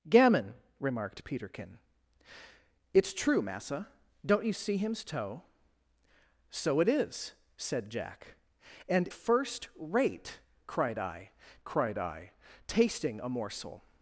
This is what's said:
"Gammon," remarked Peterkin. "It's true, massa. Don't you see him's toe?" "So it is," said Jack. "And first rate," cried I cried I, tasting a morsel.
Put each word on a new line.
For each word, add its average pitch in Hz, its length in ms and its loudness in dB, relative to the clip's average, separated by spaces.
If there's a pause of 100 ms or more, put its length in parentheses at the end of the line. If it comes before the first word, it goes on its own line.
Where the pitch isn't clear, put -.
"Gammon," 190 460 8 (240)
remarked 120 440 -4
Peterkin. 101 560 -8 (1120)
"It's 190 200 6
true, 277 280 2
massa. 110 460 -6 (380)
Don't 208 200 4
you 220 80 2
see - 240 -2
him's 214 260 -2
toe?" 120 400 -6 (1040)
"So 147 300 0
it 170 100 6
is," - 440 -2 (240)
said 110 320 -6
Jack. 104 460 -10 (520)
"And 180 220 2
first - 680 0
rate," 160 640 -2 (280)
cried 123 300 0
I 92 340 -6 (340)
cried 113 320 0
I, 87 360 -6 (360)
tasting 156 520 0
a 123 80 -6
morsel. 113 560 -8 (180)